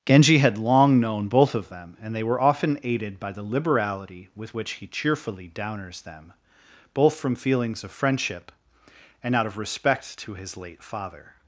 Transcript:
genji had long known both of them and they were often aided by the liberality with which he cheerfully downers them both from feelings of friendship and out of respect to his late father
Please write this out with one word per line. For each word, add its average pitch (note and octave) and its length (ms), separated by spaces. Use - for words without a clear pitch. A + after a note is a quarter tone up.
genji C#3+ 360
had B2 180
long C3 420
known A2 280
both B2+ 260
of G#2+ 160
them F2 340
and A2 120
they A2 80
were A#2+ 180
often C#3+ 420
aided A2 360
by G2+ 120
the G#2 120
liberality G#2 920
with G#2+ 200
which A2 200
he - 140
cheerfully G2+ 680
downers G#2 500
them D#2+ 280
both D3 220
from B2+ 200
feelings A#2+ 480
of G2 80
friendship B2+ 600
and B2 140
out A2+ 100
of G2+ 120
respect - 600
to G#2 160
his F#2 200
late F2 260
father F2+ 520